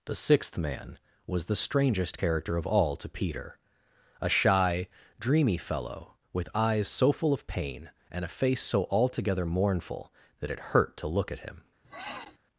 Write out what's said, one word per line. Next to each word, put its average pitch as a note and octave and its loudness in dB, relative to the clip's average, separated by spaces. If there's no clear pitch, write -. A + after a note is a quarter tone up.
The G#2+ -4
sixth - 2
man D2+ -4
was F2 0
the G#2 0
strangest A2 2
character E2 0
of E2 -2
all E2 2
to - -10
Peter; D2 -4
a F#2+ 0
shy, F#2 2
dreamy B2+ 2
fellow - -6
with F2+ -2
eyes A2 2
so C3 4
full D3 0
of - -4
pain C#2+ -6
and F2 -4
a F2 -6
face C3 0
so G2 2
altogether G2 0
mournful F2+ -2
that D2 -6
it - -8
hurt - 4
to - -6
look F2 -2
at - -10
him. - -16